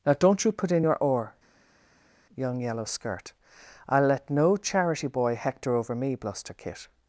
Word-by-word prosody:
"Now 145 - +6
don't 190 +6 +4
you 220 - +4
put 195 -3 -4
in 170 -2 +3
your 160 -1 +3
oar, 125 -7 0 1.0
young 125 -1 -4
yellow 115 -2 -4
skirt. 105 - -7 0.6
I'll 140 +1 +5
let 140 0 +1
no 155 +7 +4
charity 175 -6 0
boy 125 -3 0
hector 130 +1 -3
over 120 +1 -2
me," 130 +2 -2
bluster 105 -5 -9
Kit. - - -13
135 Hz, 170 wpm, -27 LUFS, 120-160 Hz, 1.0 s, Now